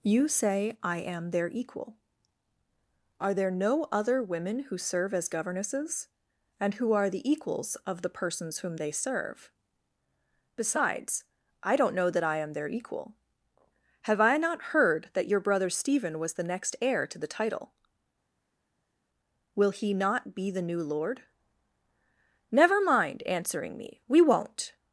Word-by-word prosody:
You 230 +8 +4
say 215 -5 +1
I 175 -1 -1
am 170 0 -6
their 175 0 0
equal. 235 0 -9 1.2
Are 195 0 0
there 190 -1 +1
no 210 +12 +1
other 245 +5 +1
women 190 +5 -4
who 185 - -6
serve 180 +1 -1
as 175 -2 0
governesses, 195 - -4 0.5
and 200 0 0
who 230 +1 0
are 205 -2 +4
the 195 +7 -4
equals 305 +1 -1
of 185 -2 -6
the 180 - -3
persons 170 -3 -5
whom 175 -3 -7
they 150 -2 -4
serve? 260 - -4 1.0
Besides, 225 -2 0 0.4
I - - +2
don't 275 -4 +3
know 180 -1 +2
that 175 -1 0
I 155 -1 +1
am 150 -1 -5
their 150 - -4
equal. 230 0 -8 0.9
Have 215 -1 +1
I 225 +6 +7
not 330 +2 -2
heard 300 - +4
that - - -1
your 205 -1 +3
brother 195 -1 +1
Stephen 195 - 0
was 165 0 -3
the 175 - -4
next 180 +2 -3
heir 255 -2 +2
to - - -12
the 155 - -5
title? 220 +5 -4 1.8
Will 200 -1 +4
he 200 +1 -2
not 195 +1 0
be 195 +1 -3
the 190 -1 -3
new 170 0 -3
lord? 155 - -4 1.3
Never 350 +7 +8
mind 405 +4 +3
answering - - -2
me! - - -15
We 315 +7 +9
won't - - +3
195 Hz, 150 wpm, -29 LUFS, 175-240 Hz, 1.8 s, We